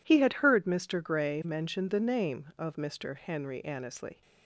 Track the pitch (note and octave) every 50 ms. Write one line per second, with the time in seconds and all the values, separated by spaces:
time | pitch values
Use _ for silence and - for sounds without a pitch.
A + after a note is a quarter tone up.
0 | _ - D#4+ D4 C4+ B3 - - - C#4+ B3+ G3+ - F#3 F3 F3+ - - - F3
1 | D#3+ - D#3+ D#3 D3 D3 D3 D3+ D#3+ E3+ D#3 D#3 D#3+ D#3+ - F#3+ F#3 F#3+ G#3 G#3
2 | A3+ A#3 B3+ B3 G3+ D#3 B2+ A2 C#3 D3+ - - D#3+ D#3+ D3+ - D3 D3 - -
3 | - C3+ C3+ - - - E3 D3 C#3 C3+ C3 - - D#3 D3 C3 B2 A#2+ - -
4 | - - - _ _ _ _ _ _